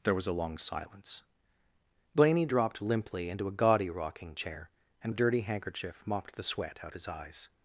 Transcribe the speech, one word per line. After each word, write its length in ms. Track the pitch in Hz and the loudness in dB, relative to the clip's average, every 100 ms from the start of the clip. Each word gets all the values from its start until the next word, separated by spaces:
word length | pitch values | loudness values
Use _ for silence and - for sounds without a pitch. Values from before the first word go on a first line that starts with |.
There 120 | - | 2
was 120 | 92 92 | 2 0
a 40 | |
long 260 | 87 82 78 | -2 -2 -4
silence. 640 | - 80 82 101 - - _ _ _ _ _ _ _ _ _ | -4 -4 -8 -14 -14 -14 _ _ _ _ _ _ _ _ _
Blaney 300 | 151 151 170 | 6 6 6
dropped 360 | 160 123 113 - | 4 2 2 0
limply 480 | 104 113 107 92 87 | 0 0 0 -6 -6
into 180 | 98 98 | -4 -4
a 40 | |
gaudy 380 | 98 113 107 92 | 4 6 6 4
rocking 460 | 85 78 - 85 | -4 -6 -6 -12
chair 340 | 80 87 80 82 _ _ _ | -8 -8 -10 -14 _ _ _
and 80 | 113 | -6
a 40 | |
dirty 280 | 107 120 120 | 2 4 4
handkerchief 640 | 107 104 95 - 90 - | 0 -4 -4 -8 -10 -10
mopped 300 | - 101 - | -4 -4 -4
the 80 | - | -6
sweat 360 | - - 85 - | -4 -4 -6 -8
out 100 | 80 | -12
his 140 | 90 87 | -10 -10
eyes. 420 | 78 76 - - _ | -10 -10 -12 -12 _